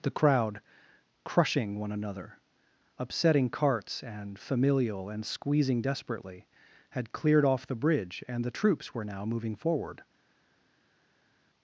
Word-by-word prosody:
The - - 0
crowd, 115 -8 +3 0.6
crushing 100 -1 +2
one 105 0 -4
another, 105 -2 -7 0.6
upsetting 145 -7 +3
carts, 135 -8 0
and 105 -4 -10
familial 125 -7 +1
and 105 +1 -6
squeezing 140 -4 +1
desperately, 115 -8 -5 0.4
had 120 -3 -6
cleared 150 -2 +5
off 130 -2 +2
the 130 - -3
bridge 120 - 0
and 120 -1 -3
the 125 - -2
troops 205 - +1
were 115 -3 -4
now 100 -1 -7
moving 115 -1 -3
forward. 165 +6 -2
120 Hz, 125 wpm, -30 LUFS, 105-140 Hz, 0.6 s, cleared